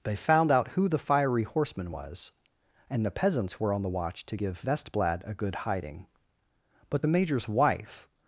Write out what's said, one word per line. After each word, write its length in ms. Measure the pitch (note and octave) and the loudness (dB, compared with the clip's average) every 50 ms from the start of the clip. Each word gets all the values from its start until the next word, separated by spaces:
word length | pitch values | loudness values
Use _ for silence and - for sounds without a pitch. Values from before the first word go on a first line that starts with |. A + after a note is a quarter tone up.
| _ | _
They 120 | A2 G#2 | -4 -6
found 360 | - - - D#3+ D#3+ D#3+ D#3 | -4 2 4 6 6 6 6
out 180 | C#3 B2+ A2+ - | 6 4 4 2
who 180 | - F#3 G3 | 0 0 2
the 120 | F#3+ D#3 - | 2 0 -2
fiery 440 | - - C#3+ C#3+ C#3+ C3+ B2 A#2 G#2+ | 2 2 4 4 4 4 2 2 0
horseman 480 | - - D#3+ D3+ - - G2 F2+ F2 | 0 0 -2 -2 0 -4 -8 -8 -6
was, 420 | E2 C#2+ C#2+ C#2+ D#2+ - - - _ _ _ _ _ _ _ _ _ _ _ _ | -6 -8 -8 -6 -6 -6 -6 -8 _ _ _ _ _ _ _ _ _ _ _ _
and 160 | C3+ A#2 G#2+ | -2 -2 -2
the 60 | G2 | -2
peasants 480 | - - - G3+ E3+ C3 G2+ F#2 - - | -2 0 0 2 2 0 -2 -4 -4 -2
were 140 | A2 G#2 | 0 0
on 100 | G2+ G2+ | 0 0
the 60 | G2 F#2+ | -2 -2
watch 360 | F2+ F2+ E2+ E2 - - - | -2 -2 -2 -4 -6 -8 -10
to 100 | - A2+ | -8 -6
give 260 | F#2+ G#2 G2 F2+ - | -4 -2 -4 -4 -4
Vestblad 680 | - B2 D3 D3+ - - - G#2 F#2+ E2+ E2+ E2+ - | -2 -2 -2 -2 -4 -4 -2 0 0 0 0 -2 -6
a 80 | G#2 G#2 | -10 -6
good 200 | - G#2+ G2 F#2 - - | -4 -4 -4 -4 -4 -4
hiding. 400 | A2+ G2 F#2 F2 D2+ C#2+ D#2+ F2+ _ _ _ _ _ _ _ _ _ _ _ _ _ _ _ _ _ | -2 -4 -2 -4 -8 -12 -12 -16 _ _ _ _ _ _ _ _ _ _ _ _ _ _ _ _ _
But 120 | - C#3 | -2 0
the 80 | - | 2
Major's 400 | D3+ E3 F3+ F#3+ D#3+ D3 A#2+ - | 2 2 2 2 2 0 -2 -2
wife 600 | - G#2 A#2 C#3+ C#3 G2 - G#2+ - - - - _ _ _ _ | 0 2 4 4 4 2 0 -6 -14 -18 -20 -20 _ _ _ _